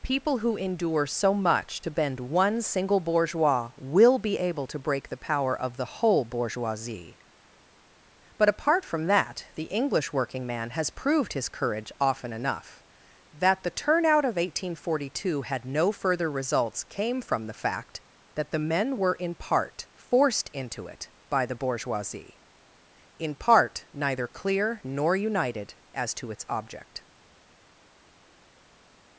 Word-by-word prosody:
People 270 0 0
who 225 -1 0
endure 170 -5 -1
so 195 +7 +2
much 185 -4 +1
to 165 - -5
bend 145 -5 -1
one 190 - +2
single 195 -2 +1
bourgeois 160 -7 +2
will 205 - +7
be 215 -5 -1
able 170 -6 -2
to 150 - -7
break 140 0 -2
the - - -7
power 140 -4 -1
of 130 -1 -4
the 130 -1 -7
whole 220 - +5
bourgeoisie. 115 -5 -5 1.2
But 210 - +5
apart 300 - +3
from 160 0 -3
that, 200 0 +2
the 155 - -5
English 215 - 0
working 130 -1 -2
man 120 -1 -4
has 155 +3 -1
proved 285 -4 0
his 135 -3 -2
courage 110 0 -3
often 135 -3 0
enough. 115 +4 -5 0.5
That 185 +5 +3
the 175 - -1
turnout 310 -1 +4
of 245 -8 -1
eighteen 175 0 -2
forty 150 -5 -4
two 170 -8 -1
had 130 -1 -4
no 155 +9 +2
further 180 -5 0
results 135 -4 -1
came 240 +6 -3
from 110 - -3
the 110 - -11
fact - - -4 0.4
that 150 - -3
the 155 -1 -1
men 205 - 0
were 185 -2 +2
in 175 -1 -5
part - - -2
forced 260 0 +3
into 130 -4 -8
it - - -12 0.2
by 135 -3 +2
the 130 - -6
bourgeoisie, 120 -5 -5 0.8
in 155 -2 -4
part 230 +10 +5
neither 135 -4 -1
clear 200 - -1
nor 145 +7 +1
united 165 - -2 0.2
as - - -1
to - - -8
its - - -8
object. - - -8
160 Hz, 150 wpm, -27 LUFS, 130-200 Hz, 1.2 s, will